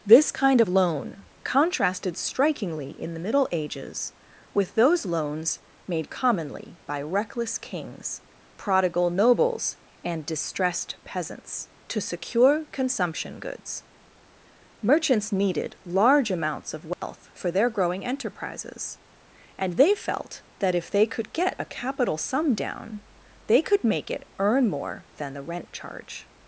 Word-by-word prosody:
This 235 +8 +9
kind 270 -3 +5
of 225 -5 +6
loan 180 0 +1 0.2
contrasted 225 - +2
strikingly 200 - 0
in 165 +2 -7
the - - -7
Middle 240 +10 +2
Ages 155 -4 -4 0.4
with 200 -2 +1
those 270 +6 +5
loans 160 -2 -1 0.3
made 160 -3 -2
commonly 195 - -1
by 145 0 -3
reckless 210 +8 -2
kings, - - -7 0.4
prodigal 180 -3 +2
nobles, 245 - +3 0.3
and 165 -3 -3
distressed 175 +3 -1
peasants - - -6 0.2
to - - -1
secure 280 +6 +3
consumption 250 -11 -2
goods. - - -7 1.0
Merchants 245 -4 +3
needed 190 -4 0
large 225 +7 +5
amounts 155 -4 -2
of 155 0 -9
wealth 180 +3 -8
for 175 - -2
their 200 +7 +3
growing 190 -4 -1
enterprises, 265 +3 -6 0.6
and 185 -2 -1
they 300 - +7
felt - - -6 0.2
that 185 -2 +2
if 175 - -3
they 210 +1 +4
could 225 -1 -6
get 365 +3 0
a - - -3
capital 250 - -2
sum 265 - +1
down 210 +1 -6 0.5
they 240 +6 +7
could 400 +2 +2
make 225 -2 +1
it - - -5
earn 225 +5 +4
more 145 -6 -5
than 140 -2 -6
the 140 0 -8
rent 170 +3 -8
charge. - - -10
200 Hz, 135 wpm, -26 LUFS, 170-255 Hz, 1.0 s, This